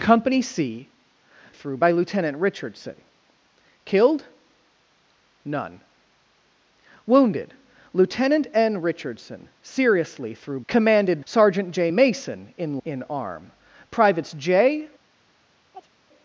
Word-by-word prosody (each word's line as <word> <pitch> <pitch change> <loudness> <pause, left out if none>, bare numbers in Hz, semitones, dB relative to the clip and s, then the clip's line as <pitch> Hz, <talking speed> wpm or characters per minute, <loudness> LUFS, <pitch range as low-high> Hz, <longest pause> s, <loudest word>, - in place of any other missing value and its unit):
Company 230 +4 +4
C, 145 - -6 0.6
through 135 -2 -10
by 170 0 +4
Lieutenant 175 -4 -2
Richardson. 195 +3 -5 0.9
Killed: 245 +9 +3 1.2
None. - - -8 1.2
Wounded: 255 -2 +3 0.4
Lieutenant 260 - +2
N. 220 -2 +2
Richardson, 170 -1 -8
seriously 200 - -1
through 135 +3 -10
commanded; 210 -8 +3
Sergeant 200 -4 +3
J. 170 -1 0
Mason, 180 - 0
in 155 -5 -6
in 140 -6 -8
arm; 140 -3 -10 0.4
Privates 200 -8 +2
J. 200 - +2
195 Hz, 85 wpm, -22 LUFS, 160-235 Hz, 1.2 s, Company